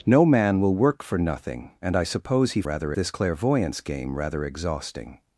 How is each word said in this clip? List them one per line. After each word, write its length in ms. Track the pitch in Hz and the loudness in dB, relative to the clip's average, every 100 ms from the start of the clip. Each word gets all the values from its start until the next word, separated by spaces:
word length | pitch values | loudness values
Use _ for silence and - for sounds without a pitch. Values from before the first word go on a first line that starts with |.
No 200 | - 131 | 6 6
man 360 | 170 127 104 98 | 8 6 4 2
will 120 | 98 | 2
work 300 | 95 139 - | 4 2 0
for 160 | - 95 | -6 -2
nothing, 520 | 82 69 - 62 64 _ | 0 -2 -8 -12 -14 _
and 160 | 90 | -2
I 80 | 90 | -2
suppose 500 | 87 104 - 131 127 | -2 -4 -2 0 2
he 80 | 107 82 | 0 -2
rather 280 | 76 76 | -4 -4
this 180 | 78 90 | -4 -4
clairvoyance 720 | - 95 80 120 143 80 - | -2 -2 0 0 0 0 -4
game 360 | - 71 65 67 | -6 -6 -6 -4
rather 280 | 76 76 | -4 -4
exhausting. 720 | 71 71 85 76 - 73 57 62 _ | -6 -6 -6 -6 -8 -12 -14 -18 _